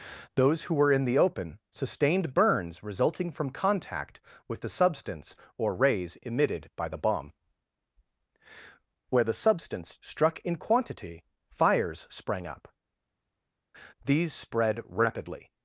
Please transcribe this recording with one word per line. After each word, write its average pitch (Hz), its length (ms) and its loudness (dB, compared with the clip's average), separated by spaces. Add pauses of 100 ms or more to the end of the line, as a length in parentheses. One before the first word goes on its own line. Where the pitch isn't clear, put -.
(320)
Those 143 300 4
who - 100 -2
were 147 180 6
in 135 140 4
the 127 140 4
open 165 400 0 (120)
sustained 151 640 0
burns 127 480 2
resulting 120 500 -2
from 139 200 -4
contact 175 680 -2 (280)
with 113 140 -6
the 113 80 -6
substance - 640 0 (240)
or 107 160 0
rays 101 480 0
emitted 113 520 -2
by 85 120 -4
the 82 100 -6
bomb. 82 380 -2 (1700)
Where 123 160 4
the 110 100 0
substance - 680 0
struck - 380 0
in 175 160 -2
quantity, 107 680 -2 (280)
fires 123 580 0
sprang 92 380 -6
up. - 260 -14 (1300)
These 156 260 2
spread 113 540 -2
rapidly. 95 680 -2 (140)